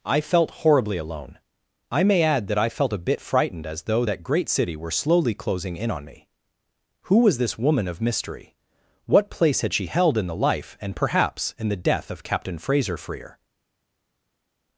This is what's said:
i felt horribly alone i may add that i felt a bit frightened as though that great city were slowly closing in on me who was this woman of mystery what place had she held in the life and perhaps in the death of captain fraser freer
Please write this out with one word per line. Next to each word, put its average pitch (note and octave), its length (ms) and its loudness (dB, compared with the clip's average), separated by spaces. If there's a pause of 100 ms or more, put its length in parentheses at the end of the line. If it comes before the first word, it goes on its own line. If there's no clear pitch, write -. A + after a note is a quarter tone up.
i A#2+ 140 0
felt - 460 0
horribly A#2+ 320 4
alone D#2 400 -8 (540)
i C#3 120 2
may G3 200 4
add C#3 240 0
that G2+ 100 0
i A2 120 2
felt B2+ 240 -2
a F2 140 -4
bit C3+ 140 0
frightened B2 460 -2
as D#2+ 160 -8
though A#2 220 0
that F#2+ 180 -2
great C#3 260 -2
city F2 280 -2
were E2 160 -6
slowly D3+ 420 2
closing F2+ 400 -4
in G#2+ 160 -4
on D2 140 -4
me - 240 -20 (760)
who G#3 160 4
was G3 200 4
this A#2+ 200 -2
woman A#2 300 2
of F2 120 -6
mystery E2+ 540 -4 (520)
what G3 240 4
place D#3 300 2
had G#2 120 -2
she F#2 140 -2
held D#3+ 300 2
in F#2+ 100 0
the E2 100 -4
life G#2 440 -2
and G2 140 -6
perhaps - 640 -2
in A2 80 -4
the G#2 100 0
death F#2+ 360 -2
of - 120 -10
captain F2+ 360 -4
fraser A#2+ 380 0
freer - 420 -12 (1400)